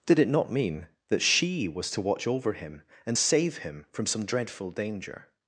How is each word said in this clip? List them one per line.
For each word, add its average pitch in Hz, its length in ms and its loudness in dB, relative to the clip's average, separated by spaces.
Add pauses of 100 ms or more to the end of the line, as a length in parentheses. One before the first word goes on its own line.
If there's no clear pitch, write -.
Did 165 140 6
it 135 80 6
not 143 240 2
mean 87 360 -2 (220)
that 98 120 2
she 170 460 2
was 85 240 -4
to 110 100 -2
watch 98 260 0
over 120 260 0
him 76 300 -12 (220)
and 117 120 -2
save 160 440 2
him 73 320 -10
from 107 140 -4
some 107 200 -2
dreadful 113 460 -4
danger? 104 580 -8 (180)